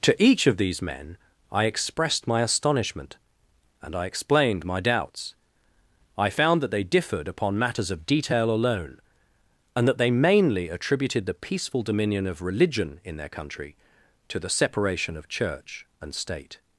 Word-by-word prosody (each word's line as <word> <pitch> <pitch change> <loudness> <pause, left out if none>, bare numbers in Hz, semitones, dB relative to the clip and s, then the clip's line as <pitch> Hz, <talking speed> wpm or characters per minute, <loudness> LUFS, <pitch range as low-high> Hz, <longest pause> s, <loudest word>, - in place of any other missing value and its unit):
To 200 - +5
each 255 - +7
of 125 -8 +5
these 95 -4 -1
men 75 +6 -9 0.3
I 110 - +2
expressed 160 +7 0
my 115 -1 +1
astonishment 120 0 0 0.7
and 80 - -11
I 90 0 -3
explained 115 - +2
my 90 +1 -3
doubts; 120 +3 -1 0.8
I 100 0 +1
found 160 - +3
that 130 - -3
they 100 -2 -1
differed 180 - 0
upon 100 0 -3
matters 120 -5 -1
of 80 -4 -8
detail 120 - +2
alone; 110 - -1 0.7
and 120 -1 +2
that - - +1
they 120 -1 +3
mainly 135 - +4
attributed 140 -2 -1
the - - -6
peaceful 175 -10 -4
dominion 105 -2 -1
of 90 0 -7
religion 95 - 0
in 80 - -11
their 75 -1 -9
country 75 0 -12 0.5
to - - -4
the - - -9
separation 90 -5 0
of 75 - -16
Church - - -6
and - - -11
State. - - -8
110 Hz, 155 wpm, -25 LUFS, 90-135 Hz, 0.8 s, each